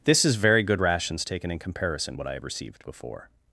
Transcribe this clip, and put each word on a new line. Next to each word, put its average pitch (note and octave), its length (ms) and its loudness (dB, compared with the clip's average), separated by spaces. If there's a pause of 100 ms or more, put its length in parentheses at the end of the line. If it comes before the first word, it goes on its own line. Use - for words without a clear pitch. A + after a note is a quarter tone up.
This D#3 220 4
is C#3 100 4
very G#2+ 280 6
good G2 180 2
rations F2 420 0
taken F2 280 -6
in E2 80 -6
comparison D#2+ 580 -6
what C#2 100 -10
I C2+ 100 -6
have C2 100 -12
received B1+ 420 -12
before. A#1 480 -14 (220)